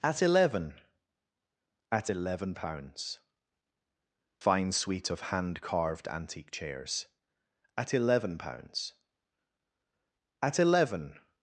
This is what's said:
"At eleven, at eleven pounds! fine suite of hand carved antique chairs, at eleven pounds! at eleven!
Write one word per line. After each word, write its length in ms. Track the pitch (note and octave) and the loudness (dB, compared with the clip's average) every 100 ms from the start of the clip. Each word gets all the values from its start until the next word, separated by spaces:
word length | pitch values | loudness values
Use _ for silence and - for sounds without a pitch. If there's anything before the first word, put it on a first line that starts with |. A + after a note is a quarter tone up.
"At 200 | C#3+ D3+ | 0 4
eleven, 580 | F3 F3+ F3+ G#2+ D#2 - _ _ _ _ _ _ _ _ _ _ _ | 6 6 6 2 -4 -10 _ _ _ _ _ _ _ _ _ _ _
at 180 | A2 G#2 | -2 0
eleven 460 | F#2 F2+ F2+ F#2+ | -2 -2 -2 -4
pounds! 680 | F2+ E2+ D#2 C#2 - - - _ _ _ _ _ _ _ _ _ _ _ _ | -6 -6 -8 -10 -12 -12 -12 _ _ _ _ _ _ _ _ _ _ _ _
fine 340 | G#2 F#2+ F#2+ | 2 4 2
suite 380 | F#2+ - F#2 - | -2 -2 -4 -2
of 100 | - - | -6 -2
hand 300 | F#2+ F2+ E2+ | -2 -2 -6
carved 440 | - F2+ E2 D#2+ - | -2 0 0 -4 -6
antique 440 | D#2+ E2 E2 - | -8 -8 -12 -12
chairs, 560 | - D#2 C2 B1+ - - _ _ _ _ _ _ - | -10 -8 -8 -6 -8 -8 _ _ _ _ _ _ -8
at 160 | A#2+ | 0
eleven 460 | C3 A#2+ B2 G#2 E2+ | 2 4 4 2 -6
pounds! 560 | - B1 - - - _ _ _ _ _ _ _ _ _ _ _ _ _ _ _ | -8 -12 -10 -8 -8 _ _ _ _ _ _ _ _ _ _ _ _ _ _ _
at 160 | C3+ D#3+ | 0 4
eleven! 600 | F3 F3 C#3 F#2 D2 D2 _ _ | 4 6 4 0 -8 -14 _ _